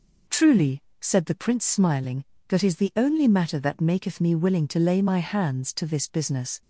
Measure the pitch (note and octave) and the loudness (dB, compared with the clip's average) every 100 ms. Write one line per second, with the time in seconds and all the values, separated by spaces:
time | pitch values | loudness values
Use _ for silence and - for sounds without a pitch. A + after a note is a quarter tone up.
0 | _ _ _ - D#4 A#3 C#3+ C3+ _ _ | _ _ _ 2 4 6 2 -2 _ _
1 | - G3+ D#3 E3+ - A#3+ - - F#3 C#3 | 0 0 0 -4 -2 -2 -2 0 2 0
2 | B2+ C3 - - _ F#3 G3 E3 G3 - | -4 -8 -10 -20 _ 0 0 0 -2 0
3 | C4+ D#4 C4+ G3 E3 D3 C#3+ - D#3+ F#3 | 0 2 4 4 2 -2 -4 -2 0 0
4 | F#3+ - E3+ E3 F#3 F#3+ D3 E3+ E3+ F#3 | -4 -2 0 2 0 0 -2 0 0 2
5 | G3 F#3 D#3 G#3 E3 C3 C3 - D#3 D3+ | 0 -2 -2 -2 -2 -4 -6 -8 -6 -4
6 | - D#3+ D3 C3+ B2+ - | -4 -6 -4 -4 -6 -10